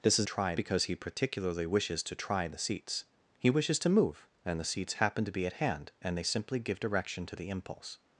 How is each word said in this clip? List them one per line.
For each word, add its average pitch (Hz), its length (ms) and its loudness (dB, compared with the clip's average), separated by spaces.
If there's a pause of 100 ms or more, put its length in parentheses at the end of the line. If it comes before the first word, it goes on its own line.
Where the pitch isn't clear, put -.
This 107 160 6
is 107 100 2
try 95 340 0
because 95 280 2
he 90 120 -2
particularly 90 680 -2
wishes 87 380 0
to - 100 -6
try 92 340 -2
the 104 100 -8
seats. - 460 -6 (340)
He 123 120 6
wishes 147 300 2
to - 80 2
move, 175 400 4 (160)
and 82 160 0
the 82 40 -6
seats - 300 -4
happen 110 300 2
to 104 80 -2
be 95 140 -2
at 90 80 -4
hand, 85 460 -2
and 90 160 -2
they 85 60 -2
simply 113 360 -2
give 104 220 -4
direction 95 460 -2
to - 100 -10
the 90 140 -8
impulse. - 480 -8 (220)